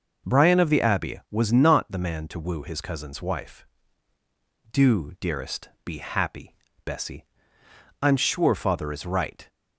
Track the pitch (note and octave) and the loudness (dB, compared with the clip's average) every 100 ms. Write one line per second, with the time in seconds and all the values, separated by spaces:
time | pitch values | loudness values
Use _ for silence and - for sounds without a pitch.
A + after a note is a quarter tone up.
0 | _ _ F#2 B2+ E3 F3+ D#3+ D3+ A2+ G2 | _ _ 0 4 6 6 4 2 2 0
1 | D2+ - _ G#2 A2 A#2+ D#3 C#3+ - F#2 | -2 -8 _ 0 4 6 6 4 2 -4
2 | F2+ D#2+ D#2 F2 D#2+ E2 D2 D#2 - D#2 | -4 -4 -6 -6 -6 -6 -6 -8 -6 -8
3 | D2 C#2 F2+ D#2+ - - _ _ _ _ | -8 -8 -4 -6 -6 -20 _ _ _ _
4 | _ _ _ _ _ _ _ - C3+ G#2 | _ _ _ _ _ _ _ 2 4 4
5 | D2 D#2 F2+ C#2+ C2 - - _ - D2+ | -2 -6 -4 -4 -6 -10 -14 _ -10 -10
6 | - G2+ F2 - C2+ _ _ _ - C#2 | -4 -2 -2 -6 -18 _ _ _ -10 -8
7 | - C#2+ _ _ _ _ _ - _ _ | -8 -12 _ _ _ _ _ -20 _ _
8 | C#3+ C3+ - - D#3+ G#2 G2+ F2 D2+ D2 | 0 2 0 0 0 2 0 -2 -4 -8
9 | F2+ F#2 D#2+ - - _ _ | -4 -2 -2 -8 -20 _ _